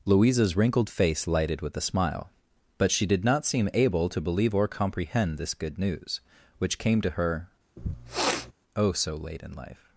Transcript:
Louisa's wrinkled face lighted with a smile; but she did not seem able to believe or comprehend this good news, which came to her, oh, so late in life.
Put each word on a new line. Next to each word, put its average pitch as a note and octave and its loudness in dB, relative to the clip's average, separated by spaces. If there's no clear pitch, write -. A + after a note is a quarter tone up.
Louisa's G2+ 4
wrinkled A2+ 2
face E2 0
lighted D#2+ 0
with D2 -6
a - -4
smile; - -2
but F#2+ 2
she - 0
did F#2 2
not C3+ 2
seem A2+ 0
able G2+ 2
to F2+ -4
believe F#2+ 0
or G2+ 2
comprehend F#2 -2
this D2 -6
good D#2 -6
news, F#2 -4
which - -2
came A2+ 2
to F#2 0
her, E2+ -2
oh, G#2 2
so D#2 -4
late D#2+ -10
in - -12
life. - -16